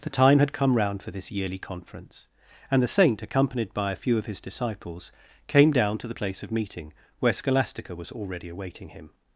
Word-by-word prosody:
The 155 - -6
time 135 0 +6
had 145 0 +3
come 135 -3 +2
round 100 -3 0
for - - -10
this 95 -1 -9
yearly 95 -2 -4
conference, 90 -2 -12 0.4
and 135 -1 +4
the 125 - +2
Saint, 130 - +4
accompanied 125 -1 -1
by 100 -1 -2
a 95 - -5
few 120 -3 0
of 110 - -4
his 105 -3 -7
disciples, 100 -5 -7 0.4
came 145 +2 +7
down 110 -5 +2
to - - -8
the 115 - -7
place 95 -4 -5
of - - -10
meeting, 100 -9 -5 0.3
where - - +3
Scholastica 115 -7 -1
was 85 +10 -11
already 95 -7 -8
awaiting 90 +1 -10
him. - - -17
110 Hz, 205 wpm, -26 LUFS, 95-130 Hz, 0.4 s, came